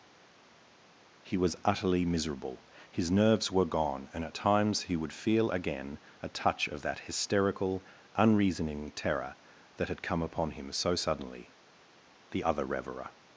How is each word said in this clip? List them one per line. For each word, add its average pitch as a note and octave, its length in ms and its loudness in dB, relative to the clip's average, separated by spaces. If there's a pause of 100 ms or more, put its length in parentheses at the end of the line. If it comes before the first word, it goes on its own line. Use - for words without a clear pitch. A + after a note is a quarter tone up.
(1200)
He - 140 -4
was F2+ 260 2
utterly F#2 420 2
miserable, D2+ 600 -4 (260)
his E2+ 200 -2
nerves G#2+ 400 4
were F#2 140 4
gone, D2 480 -2
and E2 120 -4
at D#2+ 100 -10
times G#2 500 2
he F2+ 140 0
would D#2 160 -2
feel A2 380 0
again D2 500 -4 (240)
a F2 60 -8
touch - 400 0
of D2 120 -8
that C#2 200 -4
hysterical, G2 840 0 (320)
unreasoning F2 800 2
terror C2+ 420 -2 (420)
that E2+ 120 -2
had F2 120 -6
come E2 220 -2
upon D#2+ 280 -2
him C#2 200 -10
so F2+ 240 0
suddenly C2+ 560 -4 (800)
the F#2+ 120 -2
other D2 240 0
reverer. C2 440 -6 (260)